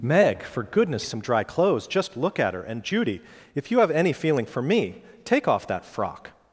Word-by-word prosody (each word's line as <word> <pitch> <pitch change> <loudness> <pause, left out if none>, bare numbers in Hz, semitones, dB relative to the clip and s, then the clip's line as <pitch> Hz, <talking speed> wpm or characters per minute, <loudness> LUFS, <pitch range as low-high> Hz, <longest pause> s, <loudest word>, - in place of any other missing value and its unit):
Meg, 165 +12 +4
for - - -6
goodness' 225 +3 +1
some 115 - -5
dry 110 0 +1
clothes 175 - +1
just 190 0 -1
look 180 +4 -2
at 95 - +2
her; 90 - -7
and, 115 +2 -9
Judy, 225 +4 -1 0.3
if - - -5
you 245 - +5
have 220 - +6
any 165 +2 +3
feeling 145 -5 0
for 125 - -5
me, 215 - 0 0.2
take 250 +5 +2
off - - +2
that - - -4
frock. - - -7
175 Hz, 210 wpm, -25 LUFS, -, 0.3 s, have